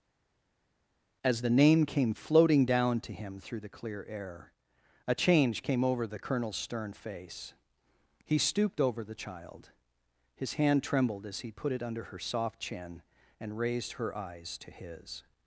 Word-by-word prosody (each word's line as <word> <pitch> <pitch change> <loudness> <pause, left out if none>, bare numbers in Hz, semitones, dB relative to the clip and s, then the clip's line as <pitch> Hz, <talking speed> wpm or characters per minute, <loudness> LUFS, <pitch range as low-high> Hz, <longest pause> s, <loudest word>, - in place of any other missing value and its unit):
As 125 -3 +1
the 120 -1 -1
name 150 +6 +8
came 135 -6 +1
floating 155 -1 +6
down 125 -1 +2
to - - -10
him 95 -2 -10
through 110 +2 -9
the 105 - -12
clear 105 -3 -9
air, 95 -5 -10 0.6
a - - +2
change 145 - +4
came 130 -2 +1
over 125 -2 +1
the 105 -1 -9
Colonel's 120 -6 -3
stern 110 -4 -5
face. 90 -6 -11 0.7
He 155 - +2
stooped 205 0 +2
over 120 -5 +1
the 110 +1 -12
child. 90 -6 -13 0.6
His 130 - -5
hand 145 -2 +3
trembled 115 -7 0
as 100 - -6
he 120 - -9
put 110 +7 -4
it 125 -1 -4
under 115 -1 -5
her 90 - -13
soft 115 +3 -3
chin 85 -1 -9 0.4
and 105 0 -8
raised 120 0 -2
her 115 -3 -5
eyes 85 -4 -8
to - - -15
his. 85 -1 -12
115 Hz, 165 wpm, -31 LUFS, 105-130 Hz, 0.7 s, name